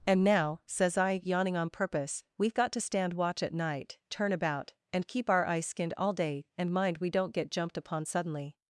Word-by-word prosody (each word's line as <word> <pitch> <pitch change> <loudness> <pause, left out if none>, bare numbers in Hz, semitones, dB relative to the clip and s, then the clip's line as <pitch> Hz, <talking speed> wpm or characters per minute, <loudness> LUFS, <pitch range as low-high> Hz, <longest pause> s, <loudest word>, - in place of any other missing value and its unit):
"'And 190 -1 +6
now,' 165 -6 +4
says 180 -1 +2
I, 190 0 +3
yawning 185 0 +1
on 165 -1 0
purpose, 160 -6 -2
'we've 215 +3 +2
got 240 +1 +3
to 235 - -1
stand 185 -4 0
watch 175 0 0
at - - -2
night, 160 -4 -4
turn 205 -1 0
about, 160 -6 -1 0.2
and 180 -1 -1
keep 250 0 -3
our 180 -2 +6
eyes 165 -1 0
skinned 170 +1 -3
all 195 +3 +1
day, 150 -6 -2
and 175 0 -1
mind 185 -2 +2
we 180 +2 -1
don't 185 +1 +1
get 165 -3 -2
jumped 170 -1 -2
upon 160 -1 -4
suddenly.' 155 -4 -3
180 Hz, 215 wpm, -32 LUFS, 165-190 Hz, 0.2 s, And